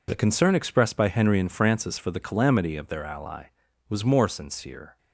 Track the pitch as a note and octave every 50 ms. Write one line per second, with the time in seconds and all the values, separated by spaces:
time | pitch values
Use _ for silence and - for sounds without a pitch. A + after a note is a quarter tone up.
0 | _ - - - - G#2+ G#2+ - E3+ F#3+ F#3+ D#3+ - - - B2+ A#2 - - -
1 | G#2+ G2 - A#2 A2 G#2+ G#2 F#2+ F#2 F2+ - - A2 A2 A2+ G#2+ - - - -
2 | - F#2 F2 F#2 - - G2 G#2 B2 C#3+ C3 G#2 F2 E2 D#2 D2+ C#2+ - E2 D#2
3 | D2+ D2+ D2+ D2 D2+ D#2 D#2 D2 C#2+ _ _ _ _ _ _ _ _ _ G#2+ G#2
4 | G#2 B2+ C#3 C3+ A2+ - - - D2+ C#2+ - - - C#2 C2 - - - _ _
5 | _ _